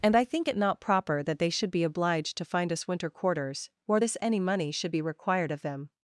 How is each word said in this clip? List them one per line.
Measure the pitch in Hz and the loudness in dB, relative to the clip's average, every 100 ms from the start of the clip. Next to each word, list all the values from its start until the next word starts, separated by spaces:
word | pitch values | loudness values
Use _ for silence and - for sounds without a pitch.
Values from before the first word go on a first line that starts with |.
And | 214 | 6
I | 226 | 4
think | 247 320 320 | 4 0 0
it | 202 | 2
not | 202 - | 0 0
proper | - 190 - 147 | 0 0 2 -2
that | 143 151 | -2 0
they | 170 | 0
should | - 202 | 0 -2
be | 175 | 0
obliged | 165 156 175 165 160 - | 0 2 0 0 -2 -8
to | |
find | 170 180 175 | -4 -2 0
us | 165 - | -4 -4
winter | 180 165 | -4 -4
quarters, | - 185 160 135 139 - _ - | -2 0 0 -4 -8 -12 _ 0
or | 214 | 2
this | 226 - | 2 0
any | 226 214 | -2 0
money | 185 190 147 | 0 0 -2
should | 151 180 | -4 -2
be | 165 | -2
required | 160 151 - 185 160 | -2 -4 -2 0 0
of | 147 | -4
them." | 156 139 143 _ | -6 -8 -12 _